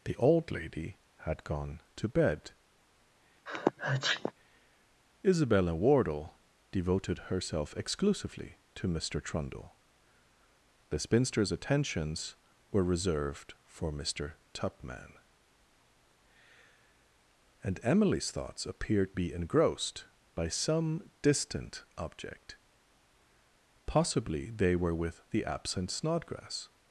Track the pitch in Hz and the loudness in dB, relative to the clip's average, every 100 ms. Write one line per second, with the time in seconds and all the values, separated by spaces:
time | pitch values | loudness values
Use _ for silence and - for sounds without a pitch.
0 | - - 127 165 - - - - 80 - | -6 4 6 6 2 -6 -6 -6 -8 -10
1 | _ _ - 80 - 76 71 73 _ - | _ _ -4 -4 -4 -4 -4 -10 _ -6
2 | 107 165 135 76 - _ _ _ _ _ | -2 2 2 2 -8 _ _ _ _ _
3 | _ _ _ _ - - - - - 131 | _ _ _ _ -12 -2 -2 0 -2 -2
4 | - - - _ _ _ _ _ _ _ | 0 -4 -6 _ _ _ _ _ _ _
5 | _ _ 196 175 135 101 90 82 113 143 | _ _ 2 4 6 6 4 4 6 6
6 | 80 73 78 - _ _ _ 98 87 92 | 4 -2 -6 -16 _ _ _ -2 2 2
7 | - 85 - 113 - 80 76 - - - | 0 -6 -2 -4 -2 -4 -4 -6 -6 0
8 | 202 190 - - - - _ - 95 82 | 0 0 -4 -8 -12 -14 _ -6 -2 -2
9 | - 78 - 85 69 52 - _ _ _ | -2 -6 -4 -4 -4 -10 -16 _ _ _
10 | _ _ _ _ _ _ _ _ _ - | _ _ _ _ _ _ _ _ _ -4
11 | - 113 127 - 98 82 - 143 143 92 | 4 4 4 2 2 0 0 0 2 -2
12 | 76 82 - - _ _ _ 104 90 87 | -2 -4 -8 -14 _ _ _ 2 4 2
13 | 95 76 71 - - - _ - 82 73 | 2 0 -2 -6 -16 -20 _ -6 -6 -4
14 | 71 - 73 - _ - - - 65 50 | -6 -6 -8 -10 _ -6 -6 -6 -12 -12
15 | - - _ _ _ _ _ _ _ _ | -14 -20 _ _ _ _ _ _ _ _
16 | _ _ _ _ - - - _ _ _ | _ _ _ _ -20 -20 -20 _ _ _
17 | _ _ _ _ _ _ - 90 117 185 | _ _ _ _ _ _ -6 -2 2 4
18 | 202 80 - - 65 - - - - 104 | 4 2 0 -6 -8 -8 -10 -8 2 2
19 | 95 - 87 87 85 143 139 69 - - | 2 0 -2 -2 0 4 2 0 -8 -8
20 | - _ _ - 82 - - 160 160 160 | -18 _ _ -4 -4 -2 0 0 0 -4
21 | - _ 147 143 - - 62 - - - | -8 _ 2 2 -2 -6 -8 -14 -16 -10
22 | 80 - - - - - _ _ _ _ | -10 -8 -14 -14 -18 -20 _ _ _ _
23 | _ _ _ _ _ _ _ _ - 151 | _ _ _ _ _ _ _ _ 0 0
24 | 170 147 110 78 71 110 92 90 87 82 | 2 0 -2 -6 -6 2 4 4 2 0
25 | 82 - _ 113 - 71 - - 92 - | -2 -4 _ -2 -2 -4 -4 -4 -4 -4
26 | 156 165 - - - - - _ _ | -2 -4 -4 -12 -10 -12 -12 _ _